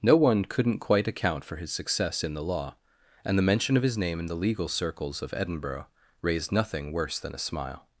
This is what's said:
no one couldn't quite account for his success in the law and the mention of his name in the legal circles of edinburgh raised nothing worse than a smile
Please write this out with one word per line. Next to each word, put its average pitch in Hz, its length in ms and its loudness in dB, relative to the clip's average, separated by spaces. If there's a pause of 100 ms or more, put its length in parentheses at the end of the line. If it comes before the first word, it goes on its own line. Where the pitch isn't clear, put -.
no 117 120 8
one 113 300 6
couldn't 117 340 0
quite 104 280 4
account 82 360 -2
for - 140 -10
his 82 140 -8
success - 520 -2
in 78 100 -4
the 76 100 -6
law 80 320 -4 (480)
and 101 140 2
the 95 60 4
mention 107 340 4
of 123 60 4
his 123 140 0
name 85 220 -2
in 85 60 -4
the 85 100 -4
legal 95 320 0
circles 76 540 -4
of 73 120 -8
edinburgh 76 520 -4 (360)
raised 82 300 0
nothing 76 400 -2
worse 78 280 -4
than - 160 -8
a - 40 -10
smile 69 460 -6 (160)